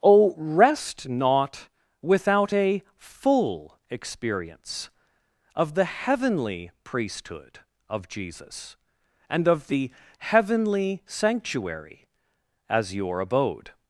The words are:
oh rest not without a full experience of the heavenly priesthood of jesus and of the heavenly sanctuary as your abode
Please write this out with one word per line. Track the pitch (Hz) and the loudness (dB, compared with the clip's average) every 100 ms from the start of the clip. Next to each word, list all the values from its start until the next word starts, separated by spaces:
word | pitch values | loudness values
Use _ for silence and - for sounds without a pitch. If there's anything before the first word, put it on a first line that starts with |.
oh | 202 208 202 160 | 10 8 6 0
rest | 156 156 247 302 - - 135 | -2 4 4 4 -6 -12 -6
not | 123 131 135 139 - - _ _ _ | 0 2 2 0 -8 -20 _ _ _
without | 147 190 202 202 202 | 0 2 4 2 2
a | 202 196 196 _ _ | 2 0 -2 _ _
full | - - 269 277 147 85 76 _ _ | -20 -2 2 2 2 -4 -10 _ _
experience | 123 - - 117 101 82 80 - - - _ _ _ _ _ _ - | -12 -10 -6 -4 -4 -6 -16 -14 -12 -12 _ _ _ _ _ _ -4
of | 160 | -2
the | 156 180 | 0 -2
heavenly | - - 269 262 185 113 90 87 _ | -4 -2 0 0 0 -2 -6 -10 _
priesthood | - 127 104 - - 80 65 - _ _ _ | -8 -4 -4 -8 -14 -16 -16 -20 _ _ _
of | 107 92 | -10 -8
jesus | 104 90 - - - - - _ _ _ _ _ | -10 -10 -12 -18 -18 -18 -20 _ _ _ _ _
and | 160 170 | 0 2
of | 165 - | 0 0
the | 139 131 - - _ | -4 -4 -10 -20 _
heavenly | - 220 202 226 214 202 190 190 _ | 2 2 4 0 0 0 -2 -6 _
sanctuary | - 214 240 - 127 92 80 78 - _ _ _ _ _ _ _ | -2 0 0 -4 -4 -4 -8 -12 -20 _ _ _ _ _ _ _
as | 113 95 | -2 0
your | 98 92 90 | -4 -4 -4
abode | 92 127 127 64 - _ | -2 0 -2 -6 -16 _